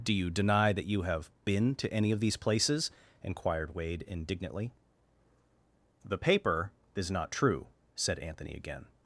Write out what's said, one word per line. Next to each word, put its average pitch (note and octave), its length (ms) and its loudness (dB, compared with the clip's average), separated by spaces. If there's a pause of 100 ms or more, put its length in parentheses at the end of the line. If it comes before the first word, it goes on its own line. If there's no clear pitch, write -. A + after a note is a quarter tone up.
"Do A2+ 100 2
you F#2 160 2
deny G#2 440 4
that F#2 120 -2
you G2+ 180 0
have E2 260 -2 (160)
been G#2+ 300 2
to - 180 -4
any G#2+ 180 2
of G#2+ 80 0
these G#2+ 180 2
places?" C#3+ 540 0 (320)
inquired E2 520 -2
Wade E2+ 280 -4
indignantly. F#2 680 -6 (1300)
"The G2 140 -2
paper G2+ 540 2 (240)
is F2+ 160 -2
not E2+ 200 -2
true," G#2+ 360 2 (280)
said - 240 -2
Anthony D2 340 -8
again. C#2+ 320 -10 (200)